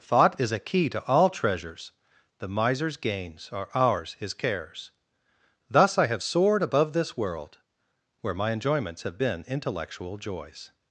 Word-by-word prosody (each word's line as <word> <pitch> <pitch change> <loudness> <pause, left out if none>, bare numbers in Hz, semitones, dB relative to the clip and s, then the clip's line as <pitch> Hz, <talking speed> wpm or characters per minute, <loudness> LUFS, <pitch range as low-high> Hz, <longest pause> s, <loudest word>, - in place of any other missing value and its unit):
Thought - - +5
is 120 -3 0
a 110 - 0
key 175 - 0
to - - -6
all 185 +2 +6
treasures; 85 - -4 0.5
the - - -8
miser's 130 +10 0
gains 95 - -6
are 100 -1 -7
ours 115 -10 +2
his - - -6
cares. - - -5 0.8
Thus 195 0 +6
I 185 - +6
have 115 -8 -3
soared 195 - +3
above 155 -1 +2
this 165 -2 -2
world, - - -5 0.6
where 95 - -4
my 105 +4 -1
enjoyments 110 - -2
have 90 -1 -7
been 110 -10 -1
intellectual 95 - -6
joys. 100 - -10
115 Hz, 155 wpm, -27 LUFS, 95-155 Hz, 0.8 s, all